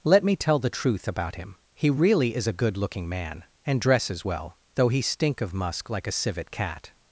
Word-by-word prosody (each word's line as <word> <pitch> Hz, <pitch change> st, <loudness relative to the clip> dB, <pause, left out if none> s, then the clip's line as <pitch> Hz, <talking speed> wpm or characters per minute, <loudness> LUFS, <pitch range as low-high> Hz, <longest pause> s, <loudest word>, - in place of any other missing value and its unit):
Let 190 Hz, +5 st, +7 dB
me 200 Hz, 0 st, +4 dB
tell 155 Hz, -4 st, +3 dB
the 125 Hz, -3 st, -1 dB
truth 115 Hz, -8 st, -1 dB
about 85 Hz, -1 st, -3 dB
him; 95 Hz, +1 st, -13 dB, 0.2 s
he 150 Hz, -, +2 dB
really 145 Hz, -, +4 dB
is 120 Hz, -3 st, -1 dB
a 115 Hz, -, +1 dB
good 110 Hz, +2 st, 0 dB
looking 100 Hz, -3 st, -4 dB
man, 85 Hz, -1 st, -6 dB, 0.2 s
and 135 Hz, -3 st, +1 dB
dresses 120 Hz, -8 st, +2 dB
well, -, -, -6 dB, 0.2 s
though 125 Hz, -2 st, +5 dB
he 130 Hz, +2 st, +1 dB
stink 145 Hz, +2 st, 0 dB
of 90 Hz, -, -3 dB
musk 90 Hz, -3 st, -4 dB
like -, -, -4 dB
a -, -, -3 dB
civet -, -, -2 dB
cat. -, -, -6 dB
120 Hz, 220 wpm, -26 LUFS, 95-140 Hz, 0.2 s, Let